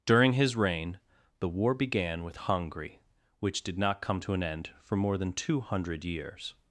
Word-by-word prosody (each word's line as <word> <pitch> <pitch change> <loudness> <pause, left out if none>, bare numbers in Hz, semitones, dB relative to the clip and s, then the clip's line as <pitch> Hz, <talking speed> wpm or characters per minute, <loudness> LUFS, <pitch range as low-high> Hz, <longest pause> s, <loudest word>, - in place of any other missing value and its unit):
During 120 +3 +9
his 130 -1 +4
reign 90 -4 +1 0.4
the 95 - -1
war 105 +9 +3
began 105 -11 0
with 85 -1 -10
Hungary 90 -6 -3 0.4
which 100 -2 -1
did 95 -2 -6
not 100 0 +1
come 100 -3 -1
to 100 - -3
an 90 -1 +1
end 80 -1 -4
for - - -4
more 100 0 +2
than 95 -1 -3
two 140 - 0
hundred 90 -7 -4
years. 85 -2 -6
95 Hz, 190 wpm, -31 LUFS, 85-110 Hz, 0.4 s, During